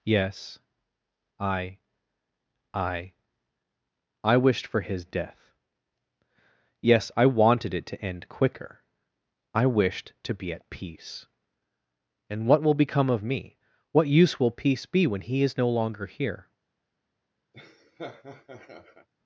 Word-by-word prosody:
"Yes... 100 -3 -1 0.8
I. 95 -1 -4 0.9
I. 90 -1 -5 1.1
I 110 +3 +5
wished 130 0 +3
for 110 - -2
his 95 -4 -7
death! 90 - -8 1.3
Yes, 115 -1 +4
I 120 - +5
wanted 115 -1 +4
it - - -5
to - - -11
end 90 -2 -8
quicker... - - -3 0.7
I 115 +3 +3
wished 105 -8 0
to - - -4
be - - -7
at - - -16
peace... 85 -4 -13 1.0
And 110 +2 -5
what 150 +3 +6
will 150 -1 +4
become 140 -2 +2
of 120 -5 0
me? 130 +4 -6 0.3
What 155 +1 +4
use 155 +4 +5
will 120 -3 +3
peace 135 -1 -1
be 185 0 +2
when 100 -11 -2
he 130 +6 -1
is 135 - -1
no 125 -1 +2
longer 110 -3 -2
here?" 95 - -7
115 Hz, 120 wpm, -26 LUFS, 100-135 Hz, 1.3 s, what